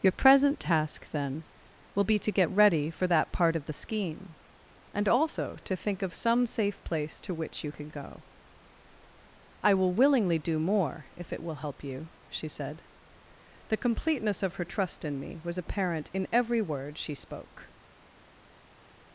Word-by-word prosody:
Your 190 - +7
present 275 +6 +6
task, 155 -3 0
then, 145 +1 -3 0.5
will 200 0 +2
be 215 +2 +4
to 210 - 0
get 185 -5 +3
ready 190 -7 +5
for 175 +3 -2
that 170 -4 +3
part 165 -2 +3
of 155 -3 -2
the 155 - -5
scheme, 190 -1 -4 0.6
and 205 +1 0
also 300 +9 +2
to 190 - -2
think 200 +1 -3
of 190 -3 -2
some 235 +1 +3
safe 205 -3 0
place 155 -2 -3
to 185 - -4
which 160 -1 -4
you 150 - -3
can 150 +1 -9
go." 145 -2 -10 1.4
"I 205 -1 +6
will 185 -1 +3
willingly 220 - +4
do 160 +1 -1
more, 165 -4 0
if 175 - -9
it - - -5
will 155 -3 -6
help 145 -1 -7
you," 140 +3 -7 0.2
she - - -5
said. - - -6 0.9
The 220 - +1
completeness 235 - 0
of 190 0 -1
her 175 - -2
trust 185 0 -3
in 145 -3 -3
me 160 +4 -9
was 170 +1 -3
apparent 175 -3 -2
in 190 0 -2
every 235 -1 +3
word 150 -5 -5
she 150 - -3
spoke. 135 - -11
180 Hz, 170 wpm, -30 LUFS, 155-210 Hz, 1.4 s, Your